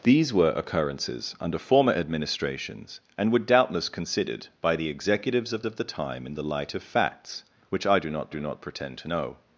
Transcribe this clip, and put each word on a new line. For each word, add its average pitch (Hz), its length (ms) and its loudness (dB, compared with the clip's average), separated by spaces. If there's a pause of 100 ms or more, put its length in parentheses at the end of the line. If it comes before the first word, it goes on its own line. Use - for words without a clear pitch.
These 135 300 6
were 87 220 6
occurrences 69 840 -4
under 80 200 -4
former 131 340 6
administrations, 76 1080 -4 (180)
and 107 120 2
were 120 60 4
doubtless 113 500 4
considered - 600 -4 (120)
by 82 160 2
the 80 140 -2
Executives 104 640 -2
of 110 120 -6
of 110 120 -6
the - 80 -4
time 64 420 -6
in 71 80 -8
the 76 80 -6
light 73 320 -4
of 92 80 -6
facts, - 640 -2 (260)
which 95 160 -2
I 98 120 6
do 80 120 -2
not 76 200 -6
do 78 120 -8
not 73 200 -6
pretend 67 380 -10
to - 100 -14
know. 76 340 -4 (180)